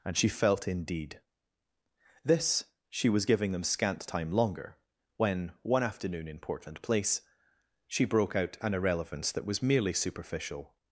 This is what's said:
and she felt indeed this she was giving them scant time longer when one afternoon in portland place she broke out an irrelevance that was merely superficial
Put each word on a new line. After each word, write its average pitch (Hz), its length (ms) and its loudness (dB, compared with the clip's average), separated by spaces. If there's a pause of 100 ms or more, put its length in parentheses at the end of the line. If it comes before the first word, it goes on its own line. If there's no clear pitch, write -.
and 92 140 -4
she 113 100 4
felt 101 400 2
indeed 85 540 -4 (1000)
this - 420 2 (240)
she - 200 2
was 104 160 4
giving 104 280 4
them 90 120 -2
scant - 460 -2
time 82 240 -2
longer 104 460 0 (400)
when 92 340 0 (100)
one 127 220 2
afternoon 90 440 -4
in 76 120 -12
portland 78 420 -8
place 107 400 0 (680)
she - 180 0
broke 107 300 2
out 90 260 -2
an 104 120 0
irrelevance 85 580 -2
that - 140 -6
was 101 160 -2
merely 127 320 2
superficial - 840 -6 (160)